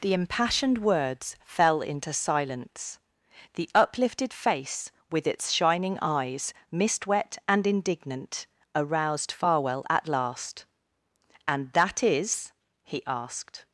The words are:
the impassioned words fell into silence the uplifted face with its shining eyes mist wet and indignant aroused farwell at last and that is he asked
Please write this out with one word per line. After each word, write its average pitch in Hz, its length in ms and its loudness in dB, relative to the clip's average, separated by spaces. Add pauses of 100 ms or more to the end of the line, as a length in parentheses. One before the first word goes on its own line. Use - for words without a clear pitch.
the 190 140 2
impassioned 240 640 0
words 156 560 0 (100)
fell 160 380 4
into 147 280 -6
silence 143 880 -2 (560)
the 170 220 -6
uplifted 247 580 2
face - 560 -4 (220)
with 160 160 0
its - 240 -2
shining 180 500 2
eyes 135 540 -2 (160)
mist 196 360 0
wet 202 400 0
and 202 200 2
indignant 170 800 -4 (280)
aroused 151 560 -2
farwell 139 600 0
at - 180 2
last 127 560 -4 (840)
and 139 280 -2
that 180 280 4
is 190 520 0 (280)
he - 240 -8
asked - 680 -10